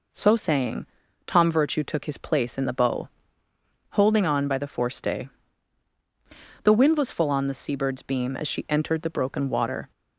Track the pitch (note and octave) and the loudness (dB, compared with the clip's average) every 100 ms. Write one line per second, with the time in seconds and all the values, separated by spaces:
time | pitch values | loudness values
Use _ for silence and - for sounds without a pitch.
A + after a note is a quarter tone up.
0 | _ - G#3 A3+ - C#3+ B2 B2 - _ | _ 2 4 4 2 0 0 -6 -12 _
1 | _ _ - F3 E3+ D#3+ D3 - D3 D3 | _ _ 2 4 4 2 0 -2 -4 -4
2 | - - - D3+ B2 - C3 B2 B2 - | -6 -10 -2 0 0 -2 -4 0 0 0
3 | - _ _ _ _ _ _ _ _ - | -8 _ _ _ _ _ _ _ _ 2
4 | G#3 G#3+ F3 C#3+ C#3 C3+ C#3+ - B2 - | 2 2 2 0 0 -2 -4 -2 -4 -2
5 | - G2 C#3 _ _ _ _ _ _ _ | -4 -4 -8 _ _ _ _ _ _ _
6 | _ _ _ - - - - G#3+ C#4+ D#4 | _ _ _ -20 -20 0 4 6 6 4
7 | C4+ - D3+ C#3 C#3 C3+ - C#3 C#3 C3 | 0 0 0 0 -2 -4 -6 -2 -2 -4
8 | - C3 B2 - - - - D3+ D#3 D#3+ | -6 -4 -4 -4 -6 -6 -2 -2 0 -2
9 | D#3+ C#3+ C3 - C#3 A#2+ A#2+ B2+ C3+ _ | -2 -4 -4 -2 -2 -2 -2 -4 -10 _
10 | _ | _